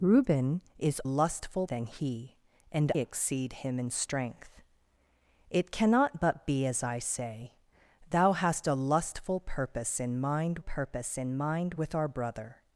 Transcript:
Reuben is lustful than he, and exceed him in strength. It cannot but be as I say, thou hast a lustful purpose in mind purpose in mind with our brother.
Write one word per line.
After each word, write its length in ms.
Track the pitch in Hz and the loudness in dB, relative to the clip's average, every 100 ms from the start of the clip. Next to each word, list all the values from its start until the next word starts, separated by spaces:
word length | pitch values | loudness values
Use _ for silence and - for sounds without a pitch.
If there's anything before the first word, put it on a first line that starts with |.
Reuben 600 | 180 240 254 143 127 175 - - | 8 6 6 2 2 0 -6 -2
is 200 | 156 143 | 0 0
lustful 640 | 135 139 165 - - 190 | -2 2 2 0 -6 -4
than 200 | 185 123 | -2 -4
he, 520 | 117 - 143 117 127 _ _ _ _ | -6 -4 -4 -4 -10 _ _ _ _
and 220 | 156 151 | 0 2
exceed 600 | 151 120 - - 135 127 | 2 0 -4 -2 -2 -2
him 280 | - 135 127 | -4 -4 -2
in 100 | 123 | -2
strength. 720 | - - 139 120 - - - _ _ _ _ _ _ _ _ _ | -4 -2 -2 -4 -8 -20 -20 _ _ _ _ _ _ _ _ _
It 220 | 180 - | -2 -2
cannot 480 | - 220 233 285 156 | 2 4 6 4 2
but 260 | 170 143 - | 0 0 -2
be 220 | 139 131 | 0 0
as 160 | 123 | 0
I 160 | 123 120 | -2 -4
say, 540 | - - 120 110 120 _ _ _ _ _ - | -4 -6 -6 -10 -14 _ _ _ _ _ -2
thou 220 | 170 190 | 4 6
hast 340 | 175 180 - - | 6 2 2 0
a 80 | 135 | 0
lustful 640 | 135 156 - - - 185 | 2 2 2 -8 -4 -4
purpose 600 | - - 131 117 117 - | -2 -4 -4 -4 -6 -4
in 200 | 123 123 | -2 0
mind 400 | 139 147 170 165 | 0 0 0 -2
purpose 580 | - - 135 123 120 - | -4 -4 -4 -6 -6 -4
in 200 | 127 131 | -2 -2
mind 380 | 151 160 175 | 0 0 -2
with 200 | 170 151 | -2 -2
our 140 | 160 151 | 0 -2
brother. 540 | 131 120 113 113 - _ | -2 -4 -4 -12 -16 _